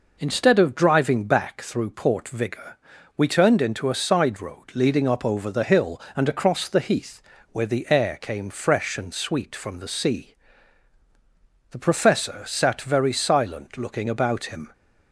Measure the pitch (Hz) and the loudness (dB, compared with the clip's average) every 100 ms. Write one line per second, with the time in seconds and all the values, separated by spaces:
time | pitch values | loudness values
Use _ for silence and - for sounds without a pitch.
0 | _ _ 147 - 254 208 165 123 170 156 | _ _ -6 2 4 6 4 4 4 4
1 | 143 120 104 120 - - - 120 110 - | 4 0 2 2 0 -14 -8 -6 -6 -2
2 | 143 104 - 117 107 - - - _ - | 0 0 -4 -6 -6 -8 -18 -20 _ -20
3 | _ - 147 - 196 226 117 110 135 123 | _ -2 0 4 6 6 2 -2 -2 -2
4 | - 180 147 95 85 80 - 127 131 139 | 0 2 2 -2 -12 -14 -10 0 2 4
5 | 135 123 120 104 104 110 107 185 82 85 | 0 0 0 -2 -2 -2 2 2 2 -8
6 | - - 139 - 190 170 - 180 - 175 | -8 -2 -2 2 0 0 0 -2 0 -4
7 | - - _ - _ - 113 120 - 147 | -4 -20 _ -20 _ -6 -2 -2 2 2
8 | 107 78 - 104 98 - - 143 - - | 2 -6 -8 -8 -8 -4 0 0 0 -10
9 | 95 - - 156 - - 107 90 92 - | -10 -10 -4 -6 -6 -12 -12 -12 -10 -4
10 | 156 95 - _ _ _ _ _ _ _ | -2 -4 -8 _ _ _ _ _ _ _
11 | _ _ _ _ _ _ _ 127 - 165 | _ _ _ _ _ _ _ -2 0 4
12 | 226 - - 104 104 - 139 117 127 139 | 4 4 -4 -10 -10 0 0 0 0 0
13 | 135 120 - 151 107 76 69 - 117 - | 2 -2 2 2 0 -8 -14 -10 -8 -4
14 | 110 117 120 117 - - 78 _ _ _ | -4 -2 -2 -2 -6 -12 -16 _ _ _
15 | _ | _